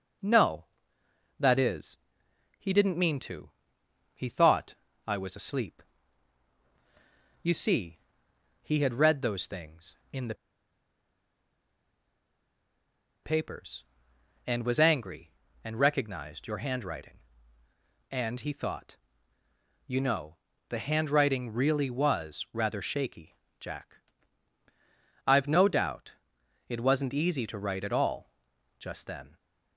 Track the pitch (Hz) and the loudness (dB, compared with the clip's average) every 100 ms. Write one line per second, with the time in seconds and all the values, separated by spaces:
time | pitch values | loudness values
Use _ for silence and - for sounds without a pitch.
0 | _ _ 196 226 120 80 - _ _ _ | _ _ 4 6 6 2 -14 _ _ _
1 | _ _ _ _ 139 127 127 85 - - | _ _ _ _ 4 4 2 0 -10 -20
2 | _ _ _ _ _ _ 190 190 196 165 | _ _ _ _ _ _ 2 2 2 2
3 | 175 143 - 80 - _ _ _ _ _ | 0 -2 -6 -10 -12 _ _ _ _ _
4 | _ _ 123 - 170 98 - - _ _ | _ _ -8 4 6 6 -2 -20 _ _
5 | - 101 95 - - 139 95 - - _ | -4 -2 -2 -4 -4 -4 -6 -10 -20 _
6 | _ _ _ _ _ _ _ _ _ _ | _ _ _ _ _ _ _ _ _ _
7 | _ _ _ _ 170 165 - 151 85 - | _ _ _ _ -2 0 2 0 -2 -14
8 | _ _ _ _ _ _ - 151 139 120 | _ _ _ _ _ _ -2 0 2 4
9 | 156 147 123 98 - 95 80 82 - - | 2 4 -2 -2 -4 -6 -12 -16 -18 -18
10 | _ 135 123 110 _ _ _ _ _ _ | _ -8 -6 -8 _ _ _ _ _ _
11 | _ _ _ _ _ _ _ _ _ _ | _ _ _ _ _ _ _ _ _ _
12 | _ _ _ _ _ _ _ _ _ _ | _ _ _ _ _ _ _ _ _ _
13 | _ _ - 156 - 82 - - _ _ | _ _ -2 -2 -2 -12 -12 -16 _ _
14 | _ _ _ _ - 120 117 120 160 147 | _ _ _ _ -4 -2 0 4 4 2
15 | 101 80 - _ _ _ 113 113 143 143 | -4 -14 -18 _ _ _ -10 2 2 2
16 | 107 85 73 82 - 104 127 127 98 76 | -4 -8 -10 -14 -8 -6 -4 -6 -6 -8
17 | - - _ - - _ _ _ _ _ | -12 -20 _ -20 -20 _ _ _ _ _
18 | _ 131 117 120 147 143 107 82 - - | _ -4 -4 -4 -6 -4 -6 -6 -12 -20
19 | _ _ _ _ _ _ _ _ - 127 | _ _ _ _ _ _ _ _ -4 -2
20 | 135 95 76 - _ _ _ 117 - 156 | 0 -2 -6 -18 _ _ _ -6 -2 -2
21 | 151 147 143 131 123 110 143 151 135 123 | 2 4 4 2 -2 0 2 2 0 2
22 | 143 98 80 - - 110 110 104 - 143 | 2 0 -4 -10 -8 -2 -2 -2 -4 -4
23 | 139 - 78 _ _ _ - 76 - - | -4 -8 -20 _ _ _ -10 -10 -12 -20
24 | _ _ _ _ _ _ _ _ _ _ | _ _ _ _ _ _ _ _ _ _
25 | _ _ - 139 139 160 196 151 85 62 | _ _ 4 4 4 4 4 2 -2 -6
26 | - - _ _ _ _ _ 120 123 135 | -16 -20 _ _ _ _ _ 0 2 2
27 | 135 139 170 147 110 104 101 95 98 123 | 0 0 0 -2 -4 -4 -4 -4 -2 0
28 | 120 65 - _ _ _ _ _ 90 82 | 0 -4 -12 _ _ _ _ _ -10 -10
29 | - 78 69 76 _ _ _ | -8 -10 -12 -20 _ _ _